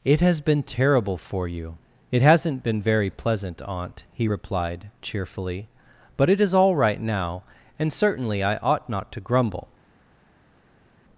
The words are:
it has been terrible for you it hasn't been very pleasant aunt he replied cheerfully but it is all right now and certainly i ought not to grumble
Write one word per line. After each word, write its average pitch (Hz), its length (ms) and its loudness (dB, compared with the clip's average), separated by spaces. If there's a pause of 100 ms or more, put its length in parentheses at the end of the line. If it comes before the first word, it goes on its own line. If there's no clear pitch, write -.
it 147 180 4
has 175 200 2
been 147 220 2
terrible 120 540 0
for 92 300 -6
you 82 300 -8 (340)
it 123 100 2
hasn't 147 420 4
been 110 180 -2
very 107 280 0
pleasant 98 540 -4
aunt 90 400 -8 (100)
he 117 140 -2
replied 92 640 -4 (120)
cheerfully 95 640 -6 (500)
but 143 120 4
it 196 120 4
is 185 120 2
all 190 220 4
right 110 240 2
now 92 440 -4 (360)
and 151 140 0
certainly 117 500 0
i 104 140 0
ought - 320 -2
not 104 240 -6
to 92 80 -10
grumble 120 480 -2 (1500)